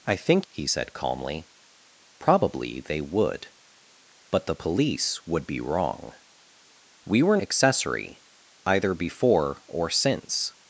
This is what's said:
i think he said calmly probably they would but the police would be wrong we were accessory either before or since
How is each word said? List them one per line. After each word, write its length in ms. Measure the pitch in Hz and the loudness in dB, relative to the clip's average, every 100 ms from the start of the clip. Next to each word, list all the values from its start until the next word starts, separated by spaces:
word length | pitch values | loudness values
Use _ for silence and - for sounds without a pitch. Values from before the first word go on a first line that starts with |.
i 100 | - | -2
think 320 | 98 - 185 - | -2 2 2 2
he 180 | - | -8
said 280 | 71 - - | -4 -4 -4
calmly 560 | - 65 65 65 80 87 _ _ _ _ _ _ _ | -6 -4 -4 -4 -8 -10 _ _ _ _ _ _ _
probably 600 | - 185 101 - 60 57 | 2 4 2 -2 -8 -8
they 220 | - 76 | -6 -6
would 480 | 71 95 78 50 - - _ _ _ _ _ _ _ | -2 0 0 -2 -12 -20 _ _ _ _ _ _ _
but 160 | 98 - | -2 -2
the 80 | |
police 720 | 78 80 90 147 80 - - - | -4 -2 0 0 -2 -4 -6 -4
would 180 | 82 | -4
be 140 | - 65 | -2 -8
wrong 560 | 60 85 78 50 58 - _ _ _ _ _ _ _ _ | -2 0 -2 -4 -12 -18 _ _ _ _ _ _ _ _
we 200 | - 107 | 0 2
were 140 | 175 208 | 4 2
accessory 800 | - - 135 127 - 57 50 - _ _ _ _ 95 | 0 2 2 2 -2 -4 -6 -18 _ _ _ _ 0
either 280 | 95 98 | 2 2
before 680 | 92 85 - 127 90 73 71 - | 0 -4 0 4 4 2 -4 -8
or 220 | 82 82 | -4 -2
since 640 | - 139 123 - - - - | 0 0 -2 -4 -6 -6 -10